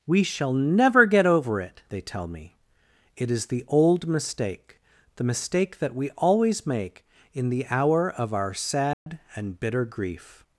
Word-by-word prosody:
'We 185 +5 +4
shall 145 -7 -2
never 235 - +6
get 205 -3 +5
over 140 - +2
it!' 90 - -14
they 100 -2 -8
tell 90 -1 -9
me. 85 0 -15 0.6
It 125 -1 -5
is 115 -3 -2
the 125 +1 -5
old 170 +4 +4
mistake, 145 - -5 0.4
the 120 - -5
mistake 180 +11 -1
that 145 -6 -3
we 135 +2 -4
always 210 +4 +2
make 110 -10 -5 0.3
in 125 -1 -3
the 125 +2 -3
hour 155 +8 +2
of 115 -2 -6
our 100 -2 -3
sad 145 - -3 0.2
and 100 -4 -9
bitter 125 +2 -2
grief. 100 -7 -10
135 Hz, 165 wpm, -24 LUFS, 110-170 Hz, 0.6 s, never